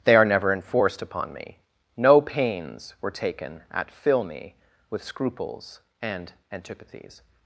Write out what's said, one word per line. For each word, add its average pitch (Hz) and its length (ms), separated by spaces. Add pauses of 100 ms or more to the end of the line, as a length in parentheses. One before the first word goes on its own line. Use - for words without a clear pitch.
They 117 120
are 110 100
never 98 260
enforced 98 500
upon - 320
me. - 240 (380)
No 139 260
pains 101 800
were 101 100
taken 82 500 (100)
at 85 200
fill 131 320
me 78 320 (340)
with 104 140
scruples - 760 (200)
and 95 320 (180)
antipathies. - 720 (240)